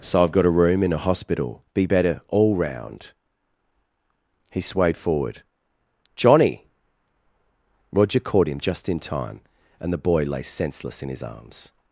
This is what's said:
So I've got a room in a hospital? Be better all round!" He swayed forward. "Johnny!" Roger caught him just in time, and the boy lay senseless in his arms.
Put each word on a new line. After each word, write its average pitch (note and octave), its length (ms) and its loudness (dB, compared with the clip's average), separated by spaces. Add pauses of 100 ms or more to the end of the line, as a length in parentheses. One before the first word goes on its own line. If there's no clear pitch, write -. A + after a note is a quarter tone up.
So F2+ 220 2
I've E2+ 80 2
got F2+ 140 2
a F2 40 4
room F2 320 4
in F#2 100 0
a D#2 60 -2
hospital? D2 760 -4
Be F#2+ 140 0
better F2 420 0
all G#2+ 280 2
round!" A#1+ 560 -8 (1400)
He F#2+ 120 -4
swayed F2 360 0
forward. C#2+ 460 -4 (720)
"Johnny!" B2 500 4 (1300)
Roger G#2 280 2
caught F2+ 280 2
him C#2+ 120 -8
just - 300 -4
in E2+ 100 -2
time, A1 400 -8 (400)
and F2 140 -4
the E2 40 -4
boy D#2+ 260 2
lay C#2 180 -6
senseless - 600 -6
in C2+ 80 -8
his B1+ 140 -10
arms. A1+ 480 -14 (200)